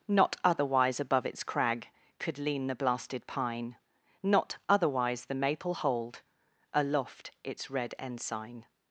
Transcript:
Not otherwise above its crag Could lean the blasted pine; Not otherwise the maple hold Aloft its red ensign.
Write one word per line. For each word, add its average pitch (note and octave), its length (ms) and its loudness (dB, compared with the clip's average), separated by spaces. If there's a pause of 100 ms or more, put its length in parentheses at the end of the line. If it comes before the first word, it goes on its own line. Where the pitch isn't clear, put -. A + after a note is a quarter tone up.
Not G3+ 360 4
otherwise C3+ 560 4
above C3 280 2
its - 160 -6
crag A#2+ 440 0 (300)
Could C#3+ 220 -6
lean C#3+ 260 -2
the C3 100 -2
blasted B2 520 -2
pine; A#2+ 500 -4 (460)
Not G3 340 2 (100)
otherwise C3 580 2
the C3+ 100 -4
maple D3+ 400 -2
hold A#2+ 480 -2 (500)
Aloft C#3+ 560 0 (140)
its - 260 -8
red B2+ 300 -4
ensign. A#2 680 -8 (240)